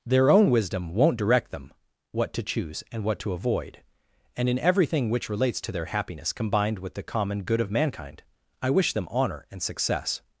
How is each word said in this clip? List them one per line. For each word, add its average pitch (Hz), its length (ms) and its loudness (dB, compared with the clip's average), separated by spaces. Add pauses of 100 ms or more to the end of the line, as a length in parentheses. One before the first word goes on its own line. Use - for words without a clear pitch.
Their 131 260 4
own 196 180 8
wisdom 92 460 0
won't 127 220 4
direct 113 340 2
them 71 220 -10 (380)
what 110 220 -2
to 117 100 -4
choose 85 480 -6
and 113 120 -4
what 101 160 0
to 98 140 -2
avoid, 90 500 -2 (520)
and 123 140 0
in 123 80 0
everything 151 520 2
which 117 200 -2
relates 110 320 0
to - 100 -6
their 87 140 -2
happiness, 87 480 -6
combined 107 460 0
with 92 160 -8
the 98 80 -6
common 101 400 -2
good 113 180 0
of 101 80 -2
mankind, 101 540 -4 (380)
I 131 100 0
wish 175 220 2
them 101 180 -2
honor 104 400 -2
and 98 100 -10
success." - 600 -4 (180)